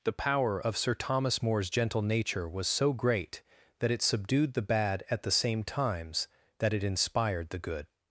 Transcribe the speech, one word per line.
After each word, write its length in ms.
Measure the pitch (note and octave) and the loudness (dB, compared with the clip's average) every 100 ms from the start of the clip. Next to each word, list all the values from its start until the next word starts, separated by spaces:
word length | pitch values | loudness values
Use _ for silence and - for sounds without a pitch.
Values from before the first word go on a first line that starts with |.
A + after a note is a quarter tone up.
The 100 | - | -4
power 460 | - C#3+ C#3 B2 G2 | -2 0 2 2 0
of 200 | A#2 G#2 | -2 -2
Sir 160 | - | -2
Thomas 480 | A#2 - C3+ C3+ - | -2 0 0 0 0
More's 280 | A2+ G#2+ F#2+ | 0 0 0
gentle 360 | - A#2 A2+ | 0 2 0
nature 440 | G#2 A2+ A2 F#2+ E2+ | 2 0 0 -4 -4
was 180 | F#2 F#2 | -4 -2
so 260 | - C#3+ | 2 2
great 480 | B2 B2 A2 E2 - _ _ _ _ | 2 2 2 -2 -12 _ _ _ _
that 120 | A#2 | 0
it 120 | A#2 | 2
subdued 500 | - A2 G2 C3 D3+ | 0 0 2 2 2
the 80 | B2 | 0
bad 420 | G2+ A2 G#2 F#2+ - | 0 2 2 -2 -2
at 140 | A#2 | -4
the 80 | G#2 | 0
same 320 | - A#2+ A2 | 0 2 0
times 640 | G#2 - C3 F2 E2 D#2+ - _ _ _ | -2 -2 0 -2 -4 -6 -8 _ _ _
that 140 | A2 | 0
it 100 | G#2 | 2
inspired 680 | G2+ F#2+ - A#2+ A2+ F2+ E2 | 0 0 0 0 0 0 -4
the 100 | F2+ | -6
good. 280 | E2+ D#2 D2 _ _ | -4 -6 -8 _ _